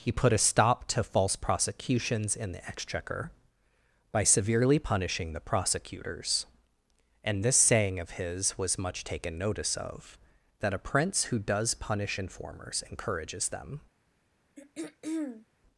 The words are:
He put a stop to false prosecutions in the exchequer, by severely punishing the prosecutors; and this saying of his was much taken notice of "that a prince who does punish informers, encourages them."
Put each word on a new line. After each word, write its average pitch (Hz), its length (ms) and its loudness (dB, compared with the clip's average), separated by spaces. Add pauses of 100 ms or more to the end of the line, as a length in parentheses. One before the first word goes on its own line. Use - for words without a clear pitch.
He 120 80 0
put 113 220 4
a 104 60 4
stop - 480 4
to - 160 0
false 98 320 2
prosecutions 107 1000 0
in 101 180 -6
the 92 140 -12
exchequer, - 640 -6 (800)
by 104 120 2
severely 117 560 6
punishing 90 540 -2
the 78 60 -8
prosecutors; - 1080 -2 (760)
and 101 220 0
this 120 100 4
saying 98 440 6
of 85 120 -8
his 90 460 -2
was 95 220 0
much 92 240 -4
taken 82 340 -6
notice 87 400 -2
of - 400 -10 (420)
"that 104 140 -2
a 113 60 -4
prince - 460 0
who 123 120 -2
does 107 380 0
punish 101 440 -4
informers, - 720 -8
encourages 90 600 -6
them." - 320 -10 (2000)